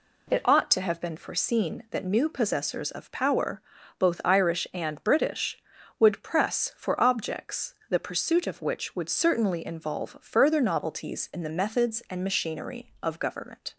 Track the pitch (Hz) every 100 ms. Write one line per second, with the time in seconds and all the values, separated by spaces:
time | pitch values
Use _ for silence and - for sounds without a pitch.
0 | _ _ - 208 - 294 - - 185 165
1 | 170 156 - 165 - 233 175 160 - -
2 | 180 208 302 - 214 143 - - - -
3 | - - 269 220 - - _ - - _
4 | 185 170 - 196 175 175 - 180 160 151
5 | - 311 185 - - - _ - - _
6 | 220 208 - 320 - - - _ - -
7 | 247 247 - - - - - _ _ 175
8 | - 180 - 339 202 160 151 - - -
9 | 165 - 339 294 208 170 - 165 156 156
10 | - - - 226 285 311 226 165 160 -
11 | 156 - - 180 160 160 214 240 240 220
12 | - 180 185 - 165 156 - - - -
13 | 165 160 135 - - - -